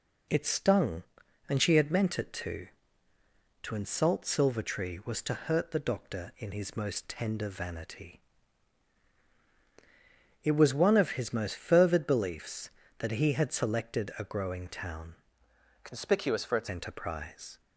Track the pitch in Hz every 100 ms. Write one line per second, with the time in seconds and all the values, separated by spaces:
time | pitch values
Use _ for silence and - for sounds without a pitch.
0 | _ _ _ 147 - - - 196 127 82
1 | - - _ _ - 139 - 156 147 175
2 | 185 - - - 95 87 90 _ _ _
3 | _ _ _ _ _ _ - 107 98 -
4 | 160 190 - - 139 117 101 - 90 87
5 | 120 113 - 120 - 160 - 156 139 101
6 | - 95 90 - 104 101 101 - 104 -
7 | - - 113 110 104 92 90 85 80 -
8 | - - _ _ _ _ _ _ _ _
9 | _ _ _ _ _ _ _ - _ _
10 | _ _ _ _ 151 151 147 139 185 220
11 | 175 - 117 117 104 - - 170 180 170
12 | 147 127 95 78 - - - - _ _
13 | 113 110 151 127 151 - 117 113 - 123
14 | 101 - 104 104 92 90 90 - 90 80
15 | 82 78 _ _ _ _ _ _ - 123
16 | - 196 143 110 - 117 - 90 - -
17 | - 78 78 - - - _